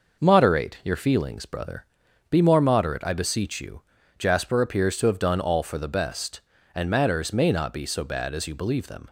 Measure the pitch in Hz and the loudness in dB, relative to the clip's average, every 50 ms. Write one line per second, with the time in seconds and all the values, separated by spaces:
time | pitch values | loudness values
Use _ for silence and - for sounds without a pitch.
0 | _ _ _ _ 151 175 196 196 139 98 82 76 62 - - - _ 101 87 - | _ _ _ _ 4 6 8 8 8 6 4 2 -2 -4 -10 -8 _ -4 -4 0
1 | - 135 139 101 73 65 53 52 - - - 60 - - - - _ _ _ _ | 0 2 2 2 0 -2 -8 -12 -12 -12 -10 -10 -10 -10 -12 -14 _ _ _ _
2 | _ _ _ _ _ _ - 165 175 165 160 156 143 131 123 113 90 80 71 - | _ _ _ _ _ _ 2 4 6 6 6 6 6 4 4 4 2 0 -4 -6
3 | - - 92 85 90 - - 113 101 - - - - - - - _ _ _ _ | -4 -4 -4 -2 -4 -2 -2 -2 -4 -4 -6 -10 -12 -12 -14 -18 _ _ _ _
4 | _ _ _ _ - 95 90 90 - - 123 123 123 - - 101 95 95 - - | _ _ _ _ 2 2 2 2 2 0 0 0 0 0 0 0 0 0 0 2
5 | - 117 104 98 98 90 90 92 - 87 85 80 78 - - 78 80 78 - 95 | 0 0 2 2 0 0 0 0 0 -2 -2 -2 -2 -4 -8 -8 -6 -4 -4 -4
6 | 85 64 - - - - - - _ _ _ _ _ _ _ 87 87 90 101 127 | -4 -4 -6 -10 -10 -10 -12 -16 _ _ _ _ _ _ _ -6 -4 -2 0 0
7 | 143 127 87 82 78 - 104 113 143 131 107 82 78 62 - 76 69 - - - | 2 0 0 -2 -4 -4 -2 0 2 2 2 0 -2 -4 -6 -8 -8 -6 -6 -6
8 | 76 69 67 64 62 69 71 78 - 82 76 67 87 107 143 135 - - - 50 | -6 -6 -6 -6 -6 -6 -6 -6 -8 -8 -8 -6 -4 -4 -4 -4 -6 -8 -14 -16
9 | - - | -16 -18